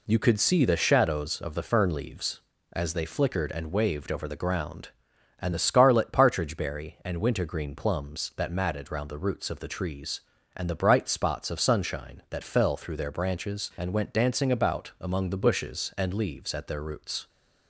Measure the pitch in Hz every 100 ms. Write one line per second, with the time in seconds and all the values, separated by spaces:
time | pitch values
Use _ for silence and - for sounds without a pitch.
0 | - 107 - 107 - 180 107 85 - 135
1 | 92 76 73 - 92 82 - 113 95 76
2 | 71 76 - - _ _ _ - 87 85
3 | 80 - 139 90 73 - 80 95 110 73
4 | 71 76 76 76 87 90 78 80 - _
5 | _ _ _ _ 92 85 - 123 131 117
6 | - - 131 - 78 85 76 73 78 -
7 | - 85 110 110 85 82 73 69 110 82
8 | 71 73 - - 87 87 90 73 71 76
9 | 73 76 95 - - 80 73 - 90 69
10 | 71 - _ _ _ - 87 80 98 127
11 | - - 85 73 - 82 - 113 92 71
12 | 65 - _ 78 - 123 98 71 - 76
13 | 73 76 92 90 101 101 - - 90 104
14 | 107 110 123 123 135 120 95 73 - _
15 | 90 95 92 95 104 101 64 - - -
16 | 95 101 101 67 - 73 - 73 76 76
17 | - - - _ _ _